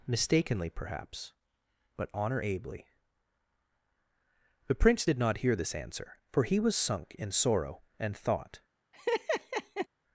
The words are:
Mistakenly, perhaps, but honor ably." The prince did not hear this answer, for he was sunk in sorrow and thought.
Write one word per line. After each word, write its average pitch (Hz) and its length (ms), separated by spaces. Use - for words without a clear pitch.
Mistakenly, 117 600
perhaps, - 640
but - 160
honor 110 300
ably." - 480
The 135 60
prince 226 300
did 143 160
not 113 200
hear 123 180
this 82 180
answer, - 440
for 135 120
he 196 140
was 214 180
sunk - 400
in 104 140
sorrow 87 520
and 104 180
thought. - 420